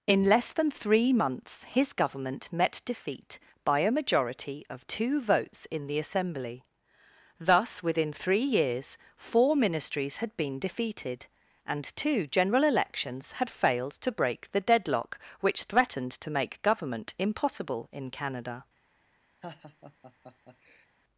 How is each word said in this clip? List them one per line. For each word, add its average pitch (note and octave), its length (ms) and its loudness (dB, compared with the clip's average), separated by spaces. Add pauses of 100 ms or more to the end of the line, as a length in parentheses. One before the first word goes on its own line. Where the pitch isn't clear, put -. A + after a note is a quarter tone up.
In G3 160 6
less G3+ 280 4
than D#4 200 2
three A3+ 420 2
months C#3+ 500 0
his - 300 0
Government C3+ 580 -4
met F3 340 0
defeat - 520 -8 (260)
by C#3+ 180 2
a G3 100 2
majority D3 760 -2
of - 200 -12
two C4 340 -2
votes F#3 460 0
in D3 220 -6
the D3 100 -2
Assembly. C#3+ 680 -4 (720)
Thus F3+ 440 4
within D#3+ 320 0
three F#3+ 280 0
years D3+ 540 0 (180)
four B3+ 420 4
Ministries D#3+ 600 0
had - 220 -6
been C#3 200 -2
defeated, F#3 680 -6 (400)
and D3 180 -2 (120)
two C4 300 0
general G3 380 4
elections C#3+ 680 0
had - 180 -4
failed C3 420 0
to - 200 -4
break B2 400 -2
the G3+ 100 0
deadlock F#3 560 2 (240)
which - 220 0
threatened B2+ 480 0
to - 180 -8
make C#3 320 -4
government C3 560 -2
impossible F3+ 720 -4
in C3+ 180 -8
Canada. B2+ 540 -8 (2500)